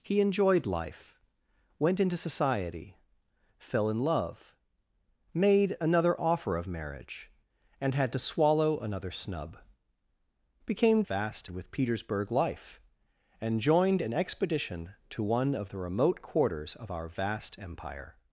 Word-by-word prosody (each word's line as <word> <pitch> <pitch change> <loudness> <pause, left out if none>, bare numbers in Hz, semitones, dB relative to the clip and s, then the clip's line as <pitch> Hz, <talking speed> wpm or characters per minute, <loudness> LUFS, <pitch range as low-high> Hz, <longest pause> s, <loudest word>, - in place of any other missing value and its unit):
He 200 +1 +1
enjoyed 190 -3 +4
life, 85 -5 -6 0.6
went 170 +6 +2
into 185 -3 +2
society, 130 - -2 0.6
fell 105 - -1
in 110 +1 -1
love, 155 +5 -2 0.8
made 200 +2 +4
another 170 +1 +3
offer 165 - 0
of 85 - -6
marriage, 75 -6 -9 0.5
and 135 -1 0
had 135 -3 +1
to 130 - -2
swallow 155 +2 +3
another 95 -4 -6
snub; - - -7 1.1
became 220 0 +4
vast 105 - -3
with 90 +1 -11
Petersburg 110 -3 -2
life, - - -2 0.6
and 115 0 -1
joined 180 - +4
an 110 - -3
expedition 150 - -2
to 110 - -6
one 125 +6 +1
of 105 -4 -6
the 95 - -8
remote 90 0 +1
quarters 75 0 -1
of 115 -5 -13
our 85 -1 -6
vast 95 +5 -4
empire. 80 - -12
120 Hz, 130 wpm, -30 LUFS, -, 1.1 s, enjoyed